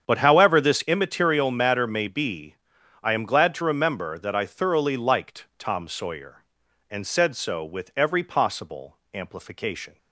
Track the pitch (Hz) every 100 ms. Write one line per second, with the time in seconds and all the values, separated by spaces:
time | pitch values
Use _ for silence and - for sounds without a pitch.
0 | - 113 143 156 190 156 143 143 - 180
1 | 190 - 170 151 135 123 123 123 120 110
2 | 104 139 143 85 73 _ _ _ _ _
3 | 110 110 107 147 175 - 165 143 160 117
4 | 82 82 101 101 101 - 185 160 143 131
5 | 120 120 - - - _ - 95 82 -
6 | 92 78 69 - _ _ _ _ _ 101
7 | 98 - 170 123 - 85 80 92 - -
8 | 151 175 175 151 110 - 85 73 69 _
9 | _ 98 90 90 - 95 113 85 - _
10 | _